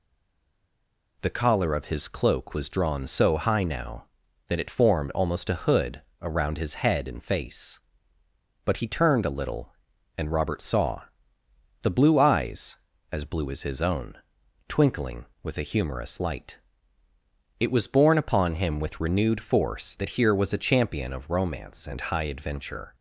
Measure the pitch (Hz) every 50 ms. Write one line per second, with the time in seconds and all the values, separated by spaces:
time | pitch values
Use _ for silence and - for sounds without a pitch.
0 | _ _ _ _ _ _ _ _ _ _ _ _ _ _ _ _ _ _ _ _
1 | _ _ _ _ - 92 - - 120 123 113 98 92 80 76 76 - - 80 73
2 | - - - - - 113 82 64 - - - 80 71 - - 95 90 78 73 69
3 | 67 65 - - 117 92 78 78 - 113 110 104 95 85 71 62 60 58 57 57
4 | - _ _ _ _ _ _ _ _ _ 92 82 - - - - 123 113 95 78
5 | 71 69 - - 95 87 87 87 - - 90 - - - 143 98 69 62 - -
6 | - _ _ _ 85 82 78 82 76 76 76 73 80 78 - - - 117 92 73
7 | 67 67 60 57 - - 101 85 67 57 - - - - - - _ _ _ _
8 | _ _ _ _ _ _ _ _ _ _ _ _ _ - 98 - 120 110 - -
9 | 165 160 143 120 95 82 69 71 67 62 58 58 62 - _ _ _ _ _ _
10 | _ _ _ - 80 76 80 80 78 80 76 - - - - 107 87 64 53 -
11 | - _ _ _ _ _ _ _ _ _ _ _ _ _ _ _ - - 87 120
12 | 139 156 160 139 139 151 120 80 64 57 53 - - - - _ _ _ _ _
13 | _ _ - 78 73 - - 82 73 67 69 - - 73 67 67 82 90 87 69
14 | 58 55 - - _ _ _ _ _ _ _ _ _ _ - - 147 135 - -
15 | 69 64 58 58 - _ _ _ - 80 - 76 76 - - 107 90 76 64 62
16 | 57 - - - 87 85 71 62 - - - - _ _ _ _ _ _ _ _
17 | _ _ _ _ _ _ _ _ _ _ _ _ 113 - 127 120 - - - 135
18 | 147 156 160 160 147 - 127 101 90 85 82 80 98 85 76 76 76 78 - -
19 | 82 82 87 101 110 110 113 104 - - - 107 76 57 - - - - - -
20 | 98 - - - 120 110 104 98 101 - - - - - 135 127 120 - - 76
21 | 64 65 65 65 67 - 85 90 95 87 73 - 50 - - - - - - 65
22 | - - 85 80 78 76 69 65 - 78 73 71 - - - 53 52 - _ _